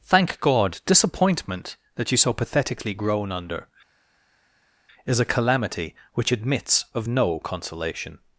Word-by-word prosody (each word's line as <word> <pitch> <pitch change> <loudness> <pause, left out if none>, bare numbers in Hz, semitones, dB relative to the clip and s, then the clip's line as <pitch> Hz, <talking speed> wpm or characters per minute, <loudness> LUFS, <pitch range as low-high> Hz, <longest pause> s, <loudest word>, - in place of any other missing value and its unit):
Thank 185 -2 +3
God, 115 - +2
disappointment 180 - +3 0.2
that - - -3
you - - +2
so - - +6
pathetically 105 - -2
groan 105 0 -3
under, 85 -2 -8 1.4
is 125 -1 +1
a 125 - +3
calamity 115 -11 -1 0.2
which 120 0 0
admits 125 +3 +1
of 115 -2 -5
no 115 -10 0
consolation. 80 +2 -8
115 Hz, 120 wpm, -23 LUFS, 95-130 Hz, 1.4 s, so